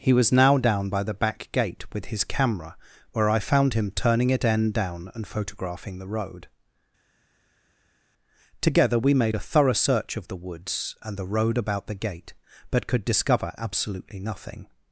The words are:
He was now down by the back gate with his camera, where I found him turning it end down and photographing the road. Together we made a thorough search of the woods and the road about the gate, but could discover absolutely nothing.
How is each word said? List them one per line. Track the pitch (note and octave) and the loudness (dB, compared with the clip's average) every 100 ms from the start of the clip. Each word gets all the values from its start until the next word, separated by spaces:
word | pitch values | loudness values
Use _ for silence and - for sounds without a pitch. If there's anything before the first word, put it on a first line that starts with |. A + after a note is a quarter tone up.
He | C3 | 4
was | B2 A#2 | 4 6
now | B2+ C3+ C#3 | 6 6 6
down | A#2 G2+ G2 | 2 0 -2
by | G2 | -2
the | G2+ | -2
back | G2+ A2 - - | -2 -2 -4 -6
gate | C3 G#2+ - - | -2 -2 -6 -8
with | G#2+ | -8
his | - G#2+ | -6 -6
camera, | - - C3 G2 D#2+ - - - _ | -4 0 0 0 -8 -16 -20 -20 _
where | A2+ G#2+ | 0 2
I | G#2+ | 2
found | - C#3 C#3 | 2 2 4
him | A2+ G#2 | 2 -2
turning | - A#2 A#2 B2 | 0 2 2 2
it | C3 | 2
end | A#2+ A2 A2 | 2 2 2
down | G#2+ F#2 F2 F2+ | 0 -4 -6 -10
and | A2+ G#2+ | -10 -6
photographing | G#2+ G2+ - F#2 F2+ - F#2 | -6 -6 -6 -8 -6 -10 -10
the | F#2+ | -6
road. | A2 G2 F2 - _ _ _ _ _ _ _ _ _ _ _ _ _ _ _ _ _ _ _ _ - | -6 -6 -10 -18 _ _ _ _ _ _ _ _ _ _ _ _ _ _ _ _ _ _ _ _ 0
Together | - D3 A#2+ A#2 | 2 4 4 4
we | C3 | 4
made | C#3 A2+ | 4 2
a | G#2+ | 0
thorough | - D3+ C#3 A#2+ | 2 4 4 2
search | - A#2+ - - | 2 0 0 -10
of | F#2 | -8
the | F#2 | -10
woods | F2+ E2 F2+ - - - | -8 -8 -8 -8 -8 -10
and | A2 G2 | -10 -6
the | F#2 | -2
road | G#2+ A2+ A#2 | 0 2 0
about | G#2+ G2+ - | 0 -4 -4
the | G2+ | -6
gate, | G#2+ E2+ - - _ - - | -6 -6 -14 -20 _ -20 -2
but | B2+ - | -2 2
could | B2 | -2
discover | G#2 A#2 - B2 E2+ - | 2 0 2 0 0 -6
absolutely | A2+ - - F#2+ - G2 | -6 -4 -6 -8 -8 -8
nothing. | G2+ F#2+ - F#2 F#2+ _ _ | -8 -8 -10 -14 -18 _ _